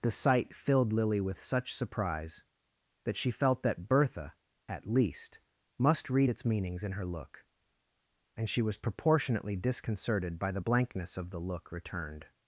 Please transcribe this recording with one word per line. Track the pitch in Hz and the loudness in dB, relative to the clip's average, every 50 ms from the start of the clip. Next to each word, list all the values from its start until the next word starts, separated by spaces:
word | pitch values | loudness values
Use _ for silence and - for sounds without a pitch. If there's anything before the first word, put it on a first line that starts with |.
The | - 120 | 0 0
sight | - - - 143 131 127 - - - | 0 2 4 4 4 4 2 -2 -10
filled | - - - 139 131 123 110 110 | -4 0 4 4 4 4 4 2
Lily | 110 113 110 107 101 | 2 2 2 2 2
with | 95 95 92 - | 0 0 -4 -4
such | - - 131 127 127 - - | -4 -2 -2 0 0 -2 -4
surprise | - 123 - - - 101 90 80 78 80 85 - - _ _ _ _ _ _ _ _ _ _ _ _ _ | -4 -4 -4 -2 -2 0 0 -2 -4 -4 -8 -10 -12 _ _ _ _ _ _ _ _ _ _ _ _ _
that | 113 104 | -4 -4
she | - - 131 | 0 -2 -2
felt | 117 - 143 131 131 - - | 0 2 2 2 2 2 0
that | 117 95 - 87 | -2 -2 -2 0
Bertha, | - 131 139 147 127 - 87 73 73 - _ _ _ _ _ _ | 2 4 4 4 2 0 -8 -10 -10 -14 _ _ _ _ _ _
at | - 98 - - | -10 -10 -8 -4
least, | 98 113 131 120 85 69 - - - - - _ _ _ _ _ _ _ | 2 4 4 4 4 0 -6 -12 -12 -14 -18 _ _ _ _ _ _ _
must | - 123 143 160 - - - | 2 4 4 4 2 0 0
read | 127 135 135 123 | 2 4 4 4
its | 113 - - | 2 0 0
meanings | 120 110 107 95 90 90 87 101 | 0 0 2 0 -2 -4 -4 -4
in | 98 | -4
her | 95 101 95 | -4 -4 -4
look, | 90 87 80 65 - - - _ _ _ _ _ _ _ _ _ _ _ _ _ _ _ _ _ _ _ | -4 -4 -6 -8 -10 -16 -20 _ _ _ _ _ _ _ _ _ _ _ _ _ _ _ _ _ _ _
and | - 113 107 | -6 -4 -2
she | - 120 | 0 0
was | 113 107 104 | 0 0 -2
proportionately | - - 120 - - - 160 156 151 - - 120 104 - 104 101 | -2 -4 -6 -6 0 2 2 2 2 2 0 -2 -2 0 -4 -4
disconcerted | 92 95 123 123 - - - 107 - - - 110 98 87 87 85 82 | -2 -2 -2 -2 -2 -2 -4 -4 -2 -2 0 0 0 0 -4 -4 -4
by | 98 95 | -4 -4
the | 95 | -4
blankness | 98 95 117 117 123 127 - - 92 85 - - | -2 0 2 2 2 0 0 -4 -6 -6 -4 -6
of | 92 87 87 | -8 -8 -6
the | 92 85 | -8 -6
look | 85 92 90 82 _ - | -4 -4 -6 -6 _ -10
returned. | 85 87 - - - 90 80 73 78 76 - - _ _ _ | -10 -10 -10 -8 -8 -6 -6 -6 -10 -12 -16 -18 _ _ _